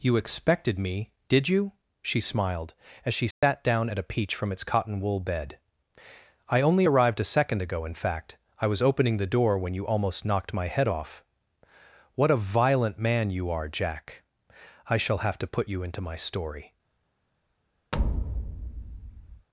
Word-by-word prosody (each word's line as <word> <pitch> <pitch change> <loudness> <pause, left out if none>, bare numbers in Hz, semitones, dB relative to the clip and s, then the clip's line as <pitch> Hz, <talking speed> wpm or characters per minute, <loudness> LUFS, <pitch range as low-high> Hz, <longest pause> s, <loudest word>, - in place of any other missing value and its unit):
"You 125 -2 +3
expected 120 - +2
me, 100 +3 -4 0.2
did 135 +1 +5
you?" 195 +2 +2 0.3
she 120 - 0
smiled, 90 -7 0 0.3
as - - +1
she 120 - +2
sat 140 +5 +2
down 115 -2 +2
at 105 -3 -4
a - - -2
peach 100 +3 -3
from 100 -2 -3
its 95 - +1
cotton 110 -4 -1
wool 100 0 -1
bed. 85 -6 -6 0.9
"I 125 +1 +4
only 175 +5 +5
arrived 125 - +5
a 110 - +1
second 120 -6 +4
ago, 85 -2 -5
in 80 +1 -8
fact 80 -1 -5 0.2
I 110 - +1
was 105 +2 0
opening 130 -4 +4
the 100 -2 -3
door 115 -5 +4
when 90 -1 -4
you 100 +2 -5
almost 105 -4 0
knocked 100 -4 -2
my 90 - -2
head 135 +10 +1
off. 80 -5 -4 0.9
What 140 +4 +3
a 150 - +6
violent 115 +1 +2
man 115 -2 +1
you 90 -1 -4
are, 80 -2 -3
Jack! 75 - -5 0.7
I - - +2
shall - - +1
have - - -2
to - - -7
put - - -1
you 95 -3 -6
into 90 +3 -7
my 80 -3 -7
story." 80 -5 -4
105 Hz, 170 wpm, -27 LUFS, 90-120 Hz, 0.9 s, a